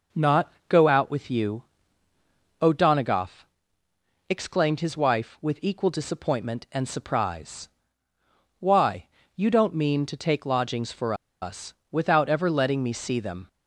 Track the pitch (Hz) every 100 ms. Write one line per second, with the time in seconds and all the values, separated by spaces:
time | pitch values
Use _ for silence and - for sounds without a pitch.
0 | _ 165 147 151 - _ _ 175 156 139
1 | - 143 - 120 104 110 _ _ _ _
2 | _ _ _ _ _ _ 165 147 170 147
3 | 123 98 92 - _ _ _ _ _ _
4 | _ _ _ 185 - 185 156 151 165 151
5 | 143 113 113 - 151 143 196 185 190 156
6 | - 165 - 127 117 117 - 135 131 -
7 | - 123 98 82 76 - - _ _ _
8 | _ _ _ _ _ _ 185 196 131 92
9 | - _ _ - 214 226 214 160 147 143
10 | 143 147 170 151 139 127 127 120 117 -
11 | 117 104 _ _ 90 - - _ _ 151
12 | 165 160 143 151 180 147 131 139 127 117
13 | - 123 104 90 95 _